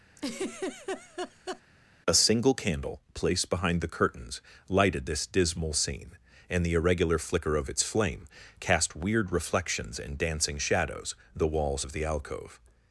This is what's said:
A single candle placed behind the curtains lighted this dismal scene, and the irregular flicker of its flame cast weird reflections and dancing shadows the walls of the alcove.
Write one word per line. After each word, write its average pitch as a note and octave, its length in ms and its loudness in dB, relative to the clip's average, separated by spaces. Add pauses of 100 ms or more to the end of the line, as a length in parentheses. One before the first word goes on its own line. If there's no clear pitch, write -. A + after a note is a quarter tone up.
(2000)
A F2 60 2
single A#2 400 6
candle C#2 480 -4 (140)
placed E2+ 340 0
behind F2 320 0
the E2+ 80 -4
curtains - 540 -4 (260)
lighted F#2 380 2
this - 180 -4
dismal E2 480 0
scene, - 460 -4 (320)
and F2 120 2
the E2+ 120 2
irregular E2+ 420 4
flicker D#2+ 400 0
of C#2+ 100 0
its - 160 -2
flame F2+ 440 0 (340)
cast - 340 2
weird F#2+ 380 0
reflections D#2+ 680 -2
and C#2 200 -8
dancing D#2 400 -2
shadows - 560 -2 (200)
the E2 120 2
walls D2 400 -2
of C#2 80 -8
the D2+ 120 -4
alcove. D2+ 560 -6 (320)